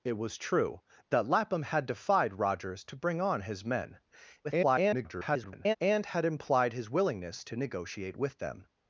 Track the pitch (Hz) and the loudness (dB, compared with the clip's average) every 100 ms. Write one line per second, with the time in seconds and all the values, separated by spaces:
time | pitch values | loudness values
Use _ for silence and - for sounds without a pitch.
0 | 127 107 113 - - 175 90 85 _ - | -2 -2 -4 -6 0 2 2 -4 _ -20
1 | _ 127 110 190 214 180 139 156 131 120 | _ 2 4 2 2 -2 0 -2 0 -4
2 | - 196 123 98 101 95 98 92 - 135 | 4 4 4 2 0 0 -4 -8 -12 -4
3 | 170 165 196 135 95 98 107 123 82 98 | -2 0 0 -2 -2 -6 -2 -2 -4 -14
4 | _ - - - 151 156 143 131 196 131 | _ -20 -20 -10 -2 2 4 4 4 2
5 | 92 92 - 147 95 92 202 220 190 214 | -2 -6 -2 -2 -2 -2 0 2 2 2
6 | - 175 165 151 - 131 123 127 107 147 | 0 0 0 -2 2 4 4 0 -2 0
7 | 196 107 87 - - 117 131 95 85 - | 2 0 -6 -10 -8 -6 -4 -4 -6 -6
8 | 95 101 139 - 78 62 - _ | -8 -4 -4 -4 -8 -8 -18 _